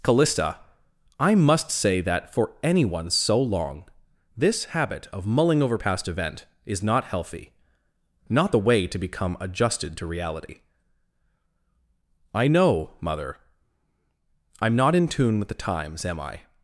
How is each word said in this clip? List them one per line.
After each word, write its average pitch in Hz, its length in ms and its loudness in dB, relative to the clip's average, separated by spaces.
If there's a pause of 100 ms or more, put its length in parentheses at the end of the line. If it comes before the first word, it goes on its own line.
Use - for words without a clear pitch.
"Callista, 120 560 2 (600)
I 190 160 4
must 156 340 4
say 92 320 0
that 87 320 -4
for - 200 0 (100)
anyone 101 460 0
so 113 320 2
long 82 440 -2 (500)
this 180 300 0
habit 120 420 -4
of 95 200 -8
mulling 151 340 2
over 120 160 0
past 95 320 -2
event 82 380 -6 (200)
is 101 180 -6
not 113 220 0
healthy, - 480 -8 (760)
not 165 240 2
the 117 80 4
way 104 280 4
to 95 120 -8
become 90 400 -4
adjusted 92 580 -4
to - 80 -8
reality." 82 560 -8 (1700)
"I 117 140 2
know, 151 520 4
Mother. 76 380 -6 (1200)
I'm 113 140 2
not 135 200 2
in 175 120 4
tune 117 320 2
with 101 100 -4
the 107 60 -8
times, 80 500 -6
am 87 140 -4
I?" 71 220 -12 (240)